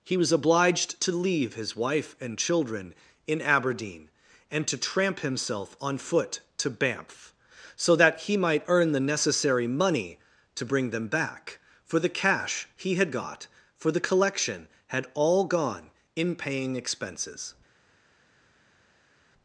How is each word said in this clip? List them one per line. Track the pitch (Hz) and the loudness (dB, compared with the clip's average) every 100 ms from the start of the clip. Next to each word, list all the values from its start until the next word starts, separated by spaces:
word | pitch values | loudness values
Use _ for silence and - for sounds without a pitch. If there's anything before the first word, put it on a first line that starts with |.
He | - 185 | 0 2
was | 156 | 4
obliged | 160 147 165 180 180 - - | 4 6 6 6 4 -4 -2
to | - | -2
leave | 175 185 165 117 | 0 0 0 -2
his | - 107 | -4 -10
wife | 107 123 151 120 - | -4 -2 -2 -4 -12
and | 127 107 | -10 -4
children | - 170 127 107 92 - - _ - | 0 0 0 -6 -10 -18 -20 _ -4
in | 156 | -2
Aberdeen, | 147 143 131 120 107 82 76 _ _ - _ | 4 2 2 -4 -8 -12 -20 _ _ -20 _
and | 151 151 | -4 -4
to | 131 | -4
tramp | - 185 196 180 | -2 0 0 0
himself | 143 127 - 107 95 - | -4 -4 -4 -6 -8 -8
on | 139 135 | -6 -6
foot | - 165 - - _ - | 0 0 0 -8 _ -6
to | 143 | -6
Banff, | 120 135 101 - - - _ _ - - | 0 -2 -2 -12 -20 -20 _ _ -20 -20
so | - - | -4 4
that | 165 165 160 | 8 6 6
he | - | -2
might | 208 175 151 - | 2 2 0 2
earn | 175 165 | 2 4
the | 143 | 2
necessary | 135 151 156 - 147 123 117 | 0 0 0 2 2 2 0
money | 135 190 147 87 82 _ _ _ | 2 2 2 -4 -14 _ _ _
to | - | -12
bring | 120 135 123 | -2 0 0
them | 110 110 | -4 -2
back; | 156 147 - - - _ _ | -2 -2 -6 -16 -20 _ _
for | _ 165 | _ 0
the | 170 | 0
cash | - 196 156 - - - | 0 2 2 -2 -6 -8
he | - 185 | -8 -2
had | 180 185 | 0 0
got | 123 87 - - _ _ _ | -2 -8 -14 -20 _ _ _
for | 156 | -2
the | 165 | -2
collection | - 185 196 196 - 92 80 _ _ | 2 2 2 0 -6 -6 -14 _ _
had | 131 131 147 | -6 -6 0
all | 156 185 | 2 2
gone | 175 175 139 92 78 _ _ - | 2 0 0 -4 -14 _ _ -4
in | 175 | -4
paying | 175 143 135 131 127 | -4 -6 -4 -4 -4
expenses. | 120 - 101 80 - - - - _ _ _ _ _ _ _ _ _ _ _ _ _ _ _ _ _ _ | -6 -8 -8 -8 -12 -10 -16 -16 _ _ _ _ _ _ _ _ _ _ _ _ _ _ _ _ _ _